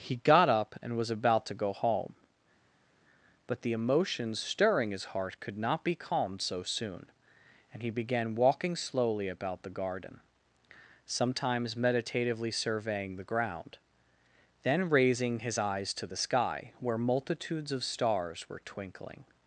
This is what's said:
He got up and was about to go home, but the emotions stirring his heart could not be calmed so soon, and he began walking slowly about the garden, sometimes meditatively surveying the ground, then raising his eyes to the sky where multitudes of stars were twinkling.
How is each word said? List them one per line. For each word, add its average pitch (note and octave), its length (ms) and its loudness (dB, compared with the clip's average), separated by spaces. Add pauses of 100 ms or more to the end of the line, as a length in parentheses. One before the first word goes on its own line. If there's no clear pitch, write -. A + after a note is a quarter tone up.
He - 140 -4
got D#3 340 8
up A2 320 2
and A#2+ 160 -4
was A#2 140 0
about A2+ 340 4
to - 80 -8
go G2 200 0
home, A2 400 -2 (1300)
but A#2+ 160 -4
the A#2 100 0
emotions A#2 640 0
stirring E3+ 520 2
his F#2+ 140 -6
heart F#2+ 340 -4
could G#2 180 -8
not A#2 260 -2
be E3+ 120 0
calmed G#2+ 480 -4
so F2+ 180 -4
soon, F#2 460 -6 (680)
and G#2+ 80 -12
he A#2+ 80 -4
began A2+ 460 -2
walking C3+ 400 2
slowly A2 540 -2
about F#2 340 -6
the F#2+ 80 -8
garden, F#2+ 480 -6 (880)
sometimes A#2+ 680 0
meditatively A#2+ 760 0
surveying G#2 680 -2
the F#2+ 60 -10
ground, G#2 560 -2 (840)
then E3 280 2
raising B2 480 4
his A2+ 180 -2
eyes G2+ 380 -2
to - 100 -6
the F#2 100 -10
sky G2 640 0
where A#2 200 -2
multitudes C#3+ 720 -2
of C3 120 -2
stars F#2 640 -2
were F#2+ 160 -12
twinkling. - 640 -12 (220)